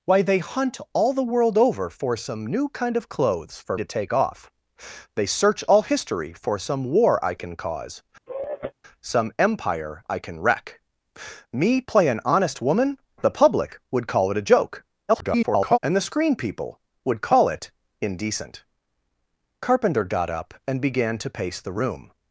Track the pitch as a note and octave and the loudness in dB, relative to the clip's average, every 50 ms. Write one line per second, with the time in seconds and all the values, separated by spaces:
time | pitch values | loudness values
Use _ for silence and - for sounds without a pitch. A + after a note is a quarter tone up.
0 | _ - F#3 G3 G3 F#3+ G3 F#3 E3 - - C4 C4+ C4 - - - _ _ D#3+ | _ 4 4 4 6 4 2 0 0 -4 -4 -2 -2 -2 -4 -8 -16 _ _ 2
1 | G#3 B3+ C4+ C4+ C4 A3+ A#3+ A#3+ A#3 A#3 F#3+ G#3 A#3+ C4 E3 G2+ F#2 E2+ - _ | 2 2 2 0 -2 0 2 2 2 4 6 6 4 4 4 0 -4 -6 -4 _
2 | - B2 A#2+ A2 - - A#2 A2 G#2+ G#2+ D#3+ B3+ D4 C#4 - - B3 A#3+ A3+ A#3 | -2 -2 -2 -2 -4 -8 -6 -6 -4 -4 -2 -2 -4 -4 -4 -4 -4 -2 -2 -4
3 | A3 _ - - C#3+ A2+ F#2+ E2 D2+ - - - - - G2 G2 G2+ - - A2 | -6 _ -2 0 2 2 2 0 -4 -12 -16 -18 -6 -6 -4 -4 -4 -4 -4 -6
4 | G#2 F#2+ A#2 C3 A#2+ - - - - - _ _ _ _ _ _ - - - - | -4 0 0 0 0 0 -2 -12 -20 -20 _ _ _ _ _ _ -20 -18 -18 -20
5 | - _ _ A2 G#2 G2 - - - G#3 G#3 - - - F#3+ G#3+ - - D4 C#4 | -20 _ _ -2 -2 -2 0 2 2 2 2 2 2 4 4 4 4 2 -2 -2
6 | - - G#2 F2 D2+ D#2+ E2+ - - B2 G#2 G2 - - C#3+ C3+ C3 A#2+ C#3+ G#3 | -2 -4 -4 -4 -4 -8 -10 -6 -2 -2 -2 -2 -2 -4 -4 -4 -4 0 2 4
7 | A#3+ F#3+ A#2 - - F#2 F2 - - F2 E2+ - - F2 D#2+ C#2+ A#1+ B1+ - - | 4 4 4 2 0 -2 -4 -4 -8 -10 -10 -8 -6 -6 -6 -6 -8 -12 -14 -18
8 | _ _ _ - _ - - - - - D5 - - - _ _ _ - _ _ | _ _ _ -20 _ -12 -10 -10 -8 -8 -10 -10 -10 -14 _ _ _ -20 _ _
9 | - - - B2 A2+ A2 - - F3 G#3+ A3+ - - G#2 E2+ D#2+ D#2 D2+ D2+ E2 | -12 -2 -2 -2 -2 -2 -2 0 0 0 0 -4 -4 -6 -6 -4 -6 -10 -12 -14
10 | _ - G2 F#2 - - E2+ D#2+ F2 A2+ G2+ - _ - - _ _ _ _ _ | _ -8 -8 -8 -8 -10 -12 -2 0 0 0 0 _ -20 -20 _ _ _ _ _
11 | _ _ _ - - - - - _ _ - A#2+ D#3+ A3+ B3+ C4 B3 - - A3 | _ _ _ -20 -18 -18 -18 -20 _ _ -2 0 2 2 2 0 -2 2 2 4
12 | D#3+ C#3 A#2 A2 - A#2+ D3+ F#3+ F#3+ D3 - - A#2 C3 E3 G#3+ C4 C#4 C#4 _ | 4 4 0 0 0 2 2 2 2 0 -4 -2 0 0 2 2 0 0 -2 _
13 | _ _ _ _ - A2 - - C#4 D4+ G3 G#2+ D2 - - - _ _ - B2 | _ _ _ _ -2 -2 4 6 4 6 6 2 -2 -2 -8 -20 _ _ -2 -2
14 | A#2 - - A2+ F#2+ F#2+ G2+ G#2 G#2+ - A#3+ - - - - - _ _ _ _ | -2 0 0 2 2 2 0 -2 4 4 4 4 4 -2 -8 -20 _ _ _ _
15 | _ - - - - - - A#3+ A3+ - G#3 G3+ G3 - A#3+ A#3+ - C#3 F3+ G3 | _ 0 0 0 2 0 0 0 2 2 2 2 4 2 2 2 2 0 0 0
16 | - - - D4+ D#4+ D#4+ B3+ - - G2+ - - D2 A#1 - _ _ _ _ _ | -2 -2 -2 0 0 0 0 -2 -4 -6 -6 -6 -10 -10 -10 _ _ _ _ _
17 | _ B2+ A#2 A2 - - C4 B3+ F3+ F#2 D#2 - - - _ _ _ _ _ _ | _ -2 -2 -2 2 4 4 4 4 2 0 -6 -12 -20 _ _ _ _ _ _
18 | A2+ G2+ F#2+ E2+ G#2 G#2+ G#2 - D#2+ B1+ - - _ _ _ _ _ _ _ _ | -6 -6 -4 -4 -6 -6 -6 -6 -10 -12 -14 -20 _ _ _ _ _ _ _ _
19 | _ _ _ _ _ _ _ _ _ _ _ _ - - B3+ B3+ - G3 C#3+ A2+ | _ _ _ _ _ _ _ _ _ _ _ _ 0 0 2 2 2 0 0 0
20 | G2+ F2+ G#2+ F2+ E2+ E2 E2 D#2+ E2+ _ - - _ - C3+ C3 B2+ C#3 B2 B2+ | -2 0 -2 -2 -2 -2 -4 -8 -8 _ -18 -10 _ -4 -4 -2 -2 -2 0 0
21 | A#2 A2+ A2+ A2 - C3+ - - G2 F2+ F2 - _ G2 F2+ G#2 B2+ B2 F2 C#2 | -2 -2 -2 -4 -8 -10 -6 -6 -6 -6 -6 -8 _ -8 -4 -4 -4 -4 -4 -8
22 | A#1 G#1 _ _ _ _ | -14 -20 _ _ _ _